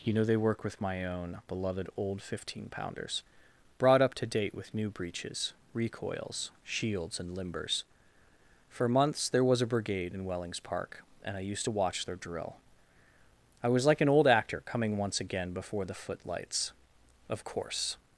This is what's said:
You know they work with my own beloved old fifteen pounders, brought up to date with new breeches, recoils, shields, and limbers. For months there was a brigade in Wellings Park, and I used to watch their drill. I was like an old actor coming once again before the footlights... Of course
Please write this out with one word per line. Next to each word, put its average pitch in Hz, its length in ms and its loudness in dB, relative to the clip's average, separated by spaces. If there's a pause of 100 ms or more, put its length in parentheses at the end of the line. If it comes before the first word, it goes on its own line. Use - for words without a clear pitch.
You 113 100 2
know 110 120 4
they 110 120 4
work 110 260 2
with - 180 -6
my 92 240 -2
own 90 320 -4 (100)
beloved 92 480 -2
old 98 280 -2
fifteen - 480 -8
pounders, - 500 -8 (560)
brought 131 240 8
up 131 140 4
to - 100 -4
date 110 300 -2
with - 180 -12
new 107 160 -2
breeches, - 640 -6 (220)
recoils, - 760 -4 (160)
shields, 98 540 -4
and 90 160 -6
limbers. 87 480 -2 (880)
For 120 180 2
months 139 400 4
there 127 140 4
was 127 180 6
a 123 60 2
brigade 101 480 0
in 95 100 -6
Wellings 87 340 -4
Park, - 420 -6 (220)
and 101 140 -6
I 95 40 -6
used 98 260 -4
to 123 60 0
watch 95 340 0
their 92 100 -6
drill. 85 440 -8 (1000)
I 123 60 0
was 123 180 4
like 151 140 6
an 151 80 4
old 143 180 8
actor 117 400 4
coming 110 320 0
once 101 220 0
again 90 320 -2
before 92 340 -4
the 90 100 -8
footlights... - 760 -6 (580)
Of 113 140 -4
course - 560 -6 (180)